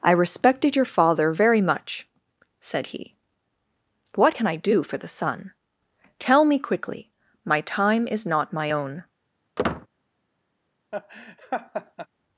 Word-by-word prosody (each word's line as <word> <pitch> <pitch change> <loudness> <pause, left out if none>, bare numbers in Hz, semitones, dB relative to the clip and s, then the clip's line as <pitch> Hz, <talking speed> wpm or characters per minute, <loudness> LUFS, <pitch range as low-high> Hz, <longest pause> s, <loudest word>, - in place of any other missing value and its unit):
"I 175 - +6
respected 250 - +3
your 265 -1 +3
father 165 -6 +2
very 215 +6 +4
much," 190 - -3 0.5
said - - -5
he. - - -14 1.0
"What 320 - +4
can 225 -3 -2
I 160 - -1
do 200 +7 +1
for - - -7
the - - -14
son? - - -5 0.7
Tell 275 +3 +5
me 290 -2 +3
quickly; - - -7 0.4
my 150 -1 +1
time 210 +7 0
is 215 -2 -4
not 155 -3 -2
my 155 -1 -3
own." 145 +3 -5
200 Hz, 115 wpm, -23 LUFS, 160-245 Hz, 1.0 s, I